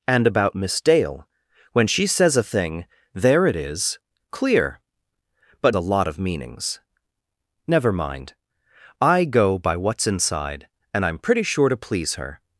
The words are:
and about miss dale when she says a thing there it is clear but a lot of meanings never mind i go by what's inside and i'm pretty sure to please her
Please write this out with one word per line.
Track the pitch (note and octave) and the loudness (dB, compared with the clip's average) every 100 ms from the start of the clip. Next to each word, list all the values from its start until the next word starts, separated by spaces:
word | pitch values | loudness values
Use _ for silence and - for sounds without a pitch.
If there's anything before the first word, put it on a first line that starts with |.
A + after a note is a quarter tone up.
| - | 2
and | B2+ | 2
about | A#2 G#2 G2+ | 2 2 0
miss | G2 F#2+ - | -2 -6 0
dale | - D#3+ E2 C2+ - _ _ _ _ | 2 2 2 -6 -18 _ _ _ _
when | A#2+ A2 | 0 0
she | - G2+ | 0 -2
says | - F3 | 2 4
a | C3 | 2
thing | A2 G#2+ E2+ E2 - _ _ | 0 -2 -2 -6 -12 _ _
there | F#2+ B2 D#3 | 0 2 4
it | F#3 | 2
is | F2 C#2+ D2+ - - _ _ _ | -2 -6 -4 -6 -6 _ _ _
clear | - C4+ G#3 C#2+ - _ _ _ _ _ _ _ _ | -4 0 2 0 -6 _ _ _ _ _ _ _ _
but | C3+ | 2
a | G#2 | 2
lot | F2 G2 F2 | 0 0 0
of | D2+ | -2
meanings | F#2 D#2+ A#1+ A#1+ - - _ _ _ _ _ _ _ _ - | -4 -4 -10 -10 -10 -10 _ _ _ _ _ _ _ _ 0
never | E3 A#2+ | 2 2
mind | F#2 D2 C#2 C2 _ _ _ _ _ - _ | 0 -4 -8 -14 _ _ _ _ _ -20 _
i | C#3+ F3+ | 2 2
go | E3 A#2+ G2+ F#2+ | 4 4 4 2
by | F2 E2+ | -2 -2
what's | G2 A2+ A2 | -2 -2 -2
inside | F#2+ - D#2+ D2 D2 - _ _ | 0 -2 -4 -6 -10 -16 _ _
and | G#2 | -2
i'm | F2+ D#2+ | -2 -2
pretty | - A#3 | 0 0
sure | G#3 - C#3 | 0 0 0
to | B2+ | 0
please | - G2 D2+ | -4 -4 -4
her | - C2+ C#2+ _ | -8 -10 -14 _